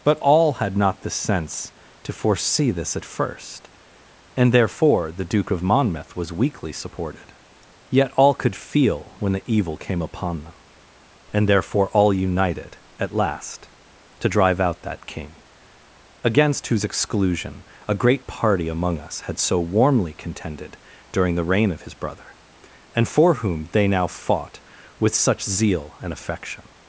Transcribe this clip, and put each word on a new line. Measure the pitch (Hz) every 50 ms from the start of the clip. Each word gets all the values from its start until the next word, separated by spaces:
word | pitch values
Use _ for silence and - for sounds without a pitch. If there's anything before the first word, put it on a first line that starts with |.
| _
But | - 151 -
all | - 143 147 160 165 156 131
had | - 107 98 95
not | 101 104 98 90 -
the | - 85
sense | - - - - 101 90 80 73 - - - - _ - - - - - _
to | - -
foresee | - - 110 104 - - - - - 151 127
this | 92 85 80 - -
at | 82 -
first; | - - - 139 - - - - - - - - - - - - - - - - - - - _ - -
and | 127 123 123
therefore | 113 123 117 101 - - 156 151 120 95 85 80
the | 85 98 92
Duke | 85 110 104 95 -
of | 101 85
Monmouth | 90 92 110 135 139 104 82 80 73 - -
was | 90 85 82 87
weakly | 85 120 147 - - - 80
supported; | 76 - - - - - 85 76 - - - - - - - - - - - - - - -
yet | - 131 131 135 135 -
all | - 135 143 135
could | - - 120 95
feel | - - - - 147 139 104 82 73 - - - -
when | 104 98 95
the | 95 -
evil | - 113 107 95 85 78
came | - - - 95 87
upon | 82 78 - - 101 90 85 76
them; | 76 82 - - - - - - - - _ - - - - _ _ -
and | - 104 107
therefore | 101 101 98 - - - 104 98 -
all | - 107 104 104
united, | 98 95 95 95 90 92 95 90 82 - - - - - - - -
at | - 101 95 95
last, | 107 104 82 73 76 - - - - - - - - - - - - - - -
to | - - 104
drive | 92 107 95 92 92 90
out | 92 87 82 -
that | - 76 76 - -
king, | - - 80 76 76 82 - - - - - - - - - - - - - - - - - -
against | 120 110 147 151 147 139 - -
whose | - 120 107 -
exclusion | 101 - - - - - 104 98 92 87 85 - 73 76 85 - - - - -
a | - 104
great | 92 113 123 135 135 -
party | - - - - 110 101 90 82
among | 80 80 82 87 90 87
us | 76 78 - - -
had | - - 80
so | - - - 101 90
warmly | 85 85 90 104 123 143 139 117 90 80 73
contended | - - 85 82 - - 80 78 71 78 78 - - - - - - - -
during | - 98 90 90 87
the | 87 85
reign | 85 92 101 110 101
of | 80 76
his | - - -
brother, | - - 73 69 - - - - - - - - - - - - - - - -
and | 117 117
for | - - 151 160 180 156
whom | 117 - 98 85 78 78 82 -
they | 110 104
now | 98 98 92 90
fought | 85 - - - - 104 82 71 - - - - - - - - - -
with | - 110 107 -
such | - - 131 113 - -
zeal | - 95 95 110 107 95 80 71 76 - -
and | - 87 78
affection." | - - - 85 - - - - - - - - - -